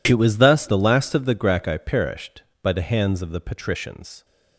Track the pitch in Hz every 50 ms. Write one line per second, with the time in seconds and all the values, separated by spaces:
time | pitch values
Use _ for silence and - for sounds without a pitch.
0 | _ - 123 113 117 113 107 107 127 139 151 147 - - 107 95 98 110 120 135
1 | 139 - - 151 131 131 120 95 - 98 90 87 - 92 78 78 - - - 123
2 | 87 64 - - - - _ - _ _ _ _ - 98 90 92 85 78 117 113
3 | 101 98 98 90 90 82 82 85 _ - - - - - 87 - - - - -
4 | - - - - _ _ _ _ _ _ _